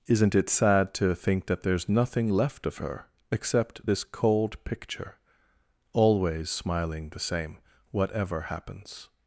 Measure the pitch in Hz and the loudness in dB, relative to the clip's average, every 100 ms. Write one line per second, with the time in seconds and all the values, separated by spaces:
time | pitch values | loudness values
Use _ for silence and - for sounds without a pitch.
0 | - 113 104 98 92 - 110 98 95 - | 2 4 6 4 2 2 4 4 2 0
1 | 95 87 - 95 - 92 98 90 - 104 | 0 0 0 0 0 -2 0 0 2 0
2 | 123 120 113 98 139 - 76 - 71 69 | 2 0 0 2 0 -2 -8 -6 -8 -10
3 | - _ _ - - 120 113 - - 98 | -14 _ _ -4 0 0 0 -6 -2 -2
4 | - - 113 107 110 - - 113 - - | -4 0 2 2 0 -6 -10 -10 -8 -12
5 | - - _ _ _ _ _ _ _ 113 | -12 -16 _ _ _ _ _ _ _ 4
6 | 110 104 90 80 80 - 90 87 82 78 | 4 4 0 -2 -6 -6 -4 -2 -2 -6
7 | 78 - - 87 80 - _ _ _ 101 | -10 -10 -6 -4 -6 -12 _ _ _ -4
8 | 95 107 92 82 82 80 - 95 - - | -2 -2 -4 -4 -6 -10 -10 -16 -16 -20
9 | - _ | -20 _